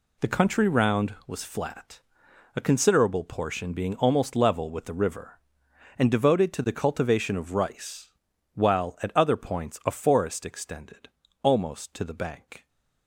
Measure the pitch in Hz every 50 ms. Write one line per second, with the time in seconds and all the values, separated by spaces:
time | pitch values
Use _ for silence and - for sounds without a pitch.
0 | _ _ _ _ - 123 - - 185 202 - - 214 196 156 123 110 107 104 104
1 | 104 101 - - _ - 87 - - - - 107 82 - - - - _ - -
2 | _ _ _ _ _ _ - - _ _ _ - - - 143 127 - 214 196 156
3 | 117 98 92 90 82 - - - 82 78 - - 92 90 85 90 92 92 101 -
4 | 123 127 143 147 131 - - 117 120 113 92 82 80 80 80 80 - - 82 87
5 | 101 92 80 - - - - _ _ _ _ _ _ _ _ _ - - - -
6 | 131 120 120 113 117 143 160 175 190 180 - - 127 113 - - - 143 143 -
7 | 135 120 113 110 - - 101 90 80 82 90 101 95 85 - - - - - -
8 | - _ _ _ _ _ _ _ _ _ _ 104 104 104 98 92 90 87 - -
9 | - 101 - 160 160 151 123 - - - 95 85 80 73 - - _ - - -
10 | - 143 143 117 87 80 - - - - - - - - 87 73 76 - - _
11 | - - _ _ _ _ _ _ - 139 135 113 90 80 73 - - - _ -
12 | 95 80 80 78 90 82 76 - _ _ - - _ _ _ _ _ _ _ _
13 | _